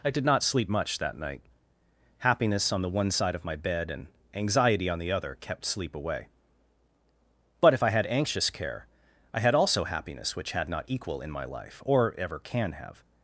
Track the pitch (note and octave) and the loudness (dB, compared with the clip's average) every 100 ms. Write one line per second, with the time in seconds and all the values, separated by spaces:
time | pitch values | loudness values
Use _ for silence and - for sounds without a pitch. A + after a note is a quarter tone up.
0 | C#3+ C#3+ C#3 C3+ - C3 F#2+ G#2 - - | 0 2 4 4 4 2 2 0 0 -2
1 | D2 B1+ D2+ C#2 - _ _ _ _ _ | -4 -4 -8 -8 -14 _ _ _ _ _
2 | _ _ B2+ A#2+ A2 G2+ - G2 F#2 F#2+ | _ _ 2 4 2 2 0 0 0 2
3 | G2+ - F#2+ E2+ E2+ D#2 E2+ E2+ E2+ C#2 | 0 2 0 -2 -6 -4 -2 -2 -2 -6
4 | C2 _ _ G2 G#2 A2+ B2 G2+ F2+ E2+ | -10 _ _ -4 0 4 4 4 0 -2
5 | E2+ F#2+ D2 C2+ - - - G#2+ E2+ D2+ | 0 -2 -2 -10 -10 -8 -6 -6 -6 -6
6 | D#2 C#2 - _ _ _ _ _ _ _ | -4 -4 -6 _ _ _ _ _ _ _
7 | _ _ _ _ _ _ E3+ C3 A#2 A2 | _ _ _ _ _ _ 6 8 4 2
8 | F#2 B2 D3+ G2 - - D#2 A1 - _ | 2 0 0 -2 -4 -4 -8 -8 -14 _
9 | _ _ _ A#2 A#2+ C#3+ F#3+ G2+ D#2+ D#2+ | _ _ _ 2 4 4 2 0 -2 -6
10 | D#2+ C2+ - - - F2+ D#2 D#2+ - B2+ | -8 -10 -8 -8 -6 -4 -4 -6 -4 -6
11 | - C#2+ D2+ C#2+ C2 B1+ G1+ - - C#3 | -4 -6 -6 -8 -8 -10 -14 -12 0 2
12 | A2+ - F2+ D#2 - B2 G2+ - - - | 2 -2 -6 -8 -6 -4 -4 -6 -14 -18
13 | _ _ | _ _